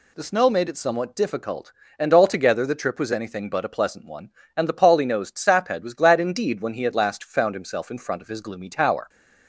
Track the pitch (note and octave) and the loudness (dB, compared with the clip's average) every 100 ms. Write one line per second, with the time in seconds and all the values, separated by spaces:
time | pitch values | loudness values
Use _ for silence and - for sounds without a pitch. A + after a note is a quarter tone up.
0 | _ - D3 G#3 B3+ G3+ F3 C#3+ C3+ A#2 | _ -14 -6 2 4 4 -2 -4 -6 -4
1 | B2 - G3+ C3+ A2 D#2+ - _ _ _ | -6 -4 -4 -4 -6 -10 -12 _ _ _
2 | D3+ E3 F#3+ F#3+ B2+ A2+ C3+ D3 C3+ B2 | 4 6 6 4 2 2 0 -2 -4 -4
3 | C3 A2+ A2 G#2+ G2+ F#2+ G#2 - G2+ - | -4 -4 -4 -8 -4 -4 -4 -2 -2 -2
4 | D#2+ D2+ F2+ _ _ - E3 - F#3 E3 | -16 -16 -16 _ _ -4 -4 4 6 6
5 | C3 A2 F#2+ - - F#3 F#3 E2+ A2+ A#2+ | 2 -4 -4 -2 2 2 0 -10 -10 2
6 | E3 E3 F3+ F#3+ F#3+ G#2+ A2+ A2+ A#2+ A2+ | 4 4 2 -4 -4 -4 -6 -4 -2 0
7 | G#2 - - - A2 G2 F2+ F2+ - B2 | -2 -4 -6 -2 -2 -4 -8 -10 -8 -12
8 | - F2+ - A2 G#2+ F#2 F#2 - C#3+ D#2 | -8 -8 -8 -12 -10 -12 -12 -2 0 -2
9 | - _ _ _ | -6 _ _ _